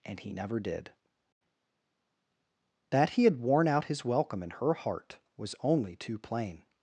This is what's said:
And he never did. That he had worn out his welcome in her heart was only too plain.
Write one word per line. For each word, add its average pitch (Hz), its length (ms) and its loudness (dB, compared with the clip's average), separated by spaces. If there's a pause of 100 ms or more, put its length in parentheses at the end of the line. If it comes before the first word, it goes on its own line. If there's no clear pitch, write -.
And 101 160 -10
he - 140 -12
never 101 300 -4
did. 87 320 -6 (2000)
That 139 200 4
he 247 140 4
had 156 160 6
worn 139 260 4
out 147 180 2
his 147 200 -6
welcome 120 380 0
in 87 80 -8
her 147 240 0
heart - 440 -6 (180)
was 107 260 -10
only 127 340 0
too 113 220 -8
plain. 107 460 -6 (180)